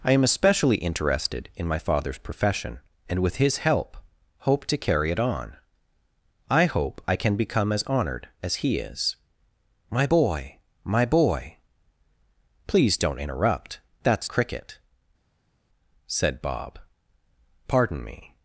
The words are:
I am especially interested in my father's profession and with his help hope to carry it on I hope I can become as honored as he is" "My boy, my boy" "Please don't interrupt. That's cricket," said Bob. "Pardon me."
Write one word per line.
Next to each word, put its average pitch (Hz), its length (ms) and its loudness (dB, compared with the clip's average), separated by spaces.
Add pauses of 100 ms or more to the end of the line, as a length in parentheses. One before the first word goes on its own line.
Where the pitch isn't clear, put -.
I 131 100 4
am 135 100 6
especially 143 540 4
interested 76 760 -2
in 87 120 -4
my 78 100 0
father's 71 400 0
profession - 640 -4 (280)
and 90 120 0
with 90 160 2
his 139 220 2
help - 400 0 (420)
hope 139 260 0
to - 120 -2
carry 78 340 0
it 87 80 -2
on 82 380 -4 (920)
I 156 160 4
hope 78 420 -2
I 95 80 2
can 101 220 0
become 104 340 0
as 104 120 -2
honored 90 440 -4 (140)
as 90 140 -4
he 113 240 -2
is" 53 360 -6 (760)
"My 131 180 0
boy, 104 540 0 (260)
my 113 200 2
boy" 107 520 2 (1080)
"Please 131 300 4
don't 73 220 -2
interrupt. 73 640 -2 (220)
That's - 280 0
cricket," - 520 -4 (1300)
said - 340 -2
Bob. - 380 -8 (880)
"Pardon 107 360 2
me." - 300 -16 (100)